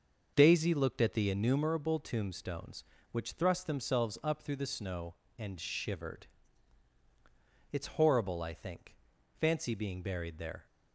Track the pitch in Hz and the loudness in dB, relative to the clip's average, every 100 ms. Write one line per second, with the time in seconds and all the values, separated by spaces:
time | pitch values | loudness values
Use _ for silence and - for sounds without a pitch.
0 | _ _ _ - 156 170 165 151 135 - | _ _ _ 8 8 8 4 2 0 2
1 | 113 - 101 98 113 139 156 160 151 160 | 2 4 2 2 2 2 0 -2 0 -2
2 | - 113 98 90 - 87 90 - - _ | -2 -4 -2 -6 -6 -8 -8 -16 -18 _
3 | _ 120 - - 180 175 - 143 - 127 | _ -6 -6 0 0 0 -2 -4 0 0
4 | 113 101 156 151 - 139 135 - 98 87 | 0 -2 -6 -4 -6 -6 -6 -6 -4 -4
5 | 85 - _ - 104 92 - - - 90 | -6 -12 _ -10 -8 -6 -8 -6 -4 -6
6 | 82 - - _ _ _ _ - _ _ | -6 -10 -18 _ _ _ _ -20 _ _
7 | _ _ - _ _ _ _ 143 - - | _ _ -20 _ _ _ _ -8 -6 2
8 | 156 127 95 85 82 82 98 85 - - | 4 4 2 -2 -4 -6 -10 -10 -16 -20
9 | _ _ _ _ 156 160 - 107 104 92 | _ _ _ _ 0 0 -2 -2 -4 -4
10 | 92 90 82 80 82 82 _ _ _ | -4 -4 -6 -6 -8 -8 _ _ _